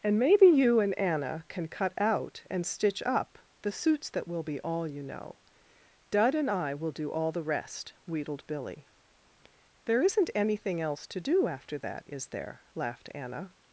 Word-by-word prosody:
"And 210 0 +3
maybe 380 - +9
you 265 -8 +7
and 200 -3 +1
Anna 160 -4 -1
can 175 -4 -6
cut 185 +3 -2
out 215 +1 0
and 180 -2 -2
stitch 200 +3 0
up 255 +1 -1 0.2
the 205 - -2
suits 310 +6 0
that - - -5
will 170 -1 -4
be 150 -3 -6
all, 165 0 -3
you 145 -2 -9
know. 135 - -11 0.7
Dud 220 +6 +4
and 305 -3 +1
I 175 -8 -1
will 160 +3 -4
do 150 0 -6
all 160 0 -1
the 170 0 -4
rest," 155 -1 -4
wheedled 150 -3 -5
Billy. 150 -1 -8 1.0
"There 230 +2 +3
isn't 390 0 +3
anything 205 -4 0
else 150 -2 -4
to 185 - -7
do 340 - +3
after 140 +2 -7
that, - - -8
is 140 -2 -7
there?" - - -9
laughed 120 0 -6
Anna. 145 +7 -9
175 Hz, 180 wpm, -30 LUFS, 150-215 Hz, 1.0 s, maybe